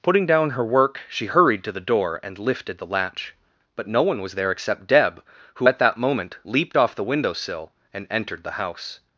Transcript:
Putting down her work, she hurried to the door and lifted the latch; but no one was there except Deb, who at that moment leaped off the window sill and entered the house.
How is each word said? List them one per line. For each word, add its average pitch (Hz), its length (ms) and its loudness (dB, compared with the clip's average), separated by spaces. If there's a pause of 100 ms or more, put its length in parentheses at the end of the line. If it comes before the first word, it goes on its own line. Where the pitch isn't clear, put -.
Putting 185 220 2
down 156 260 2
her 120 140 -2
work, 131 440 2
she - 180 -8
hurried 120 360 4
to 107 80 -8
the 95 80 -8
door 92 440 0
and 95 160 -12
lifted 107 400 -4
the 90 80 -10
latch; 92 480 -4 (400)
but 110 120 -8
no 113 140 2
one 156 200 0
was 95 120 -8
there 95 160 -2
except 98 380 -4
Deb, 127 360 2 (320)
who 123 140 4
at 131 120 4
that 117 180 4
moment 117 480 -2
leaped 127 340 0
off 127 200 2
the 104 80 -4
window 123 280 0
sill 82 400 -8 (220)
and 98 160 -10
entered 101 320 -4
the 85 160 -8
house. - 420 -8 (180)